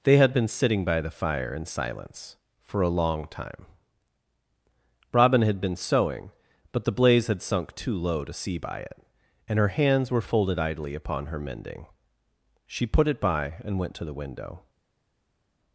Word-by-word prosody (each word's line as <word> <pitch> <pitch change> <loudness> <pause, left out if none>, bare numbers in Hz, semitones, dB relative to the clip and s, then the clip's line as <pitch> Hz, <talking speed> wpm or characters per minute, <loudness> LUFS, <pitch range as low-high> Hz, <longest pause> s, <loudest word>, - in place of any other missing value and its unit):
They 140 0 +8
had 135 -2 +7
been 120 -5 +2
sitting 110 -5 +1
by 85 -2 +1
the 80 - -6
fire 70 -6 -3
in - - -7
silence - - -8 0.2
for 100 - -5
a 90 -1 +2
long 80 -3 -1
time. - - -12 1.5
Robin 125 0 +7
had 105 -3 +1
been 95 -2 -2
sewing, 90 - 0 0.4
but - - -3
the - - +1
blaze 120 -2 +6
had 105 -6 -2
sunk - - -3
too - - -4
low 85 -4 -2
to - - -11
see 90 - -5
by - - -8
it, - - -14 0.5
and 110 - -1
her 105 -1 +5
hands 135 0 +2
were 120 - +3
folded 100 -6 0
idly 80 -2 -4
upon 75 -2 -6
her 75 -1 -7
mending. 70 -4 -10 0.8
She 120 - -3
put 150 +7 +3
it 150 - 0
by, 75 -4 0
and 100 -2 -4
went 90 -1 -4
to - - -7
the 75 -3 -8
window. 70 -3 -11
95 Hz, 175 wpm, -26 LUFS, 80-120 Hz, 1.5 s, They